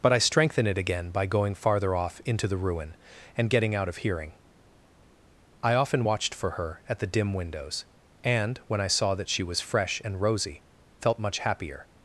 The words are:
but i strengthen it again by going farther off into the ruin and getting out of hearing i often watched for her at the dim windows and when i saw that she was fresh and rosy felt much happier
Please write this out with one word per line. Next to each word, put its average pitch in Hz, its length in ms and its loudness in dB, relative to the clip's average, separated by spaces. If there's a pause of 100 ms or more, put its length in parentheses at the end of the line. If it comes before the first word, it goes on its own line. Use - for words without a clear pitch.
but 127 120 6
i 123 40 6
strengthen 143 500 4
it 98 100 2
again 90 340 -2
by 98 140 0
going 101 300 0
farther 101 400 2
off 87 300 -2
into 110 220 0
the 95 100 0
ruin 85 400 -4 (400)
and 113 120 0
getting 110 260 2
out 98 120 0
of 87 100 -6
hearing 82 360 -4 (1300)
i 117 120 4
often 131 300 2
watched 107 320 0
for - 180 -2
her 80 360 -6
at - 120 -2
the 104 60 -2
dim 101 280 0
windows 78 500 -6 (380)
and 120 360 0 (100)
when 107 120 0
i 98 60 0
saw 98 300 2
that 98 120 -6
she - 140 -2
was 87 180 -4
fresh - 440 -2
and 98 160 -6
rosy 101 440 0 (360)
felt 117 180 2
much 104 220 -4
happier 80 480 -4 (160)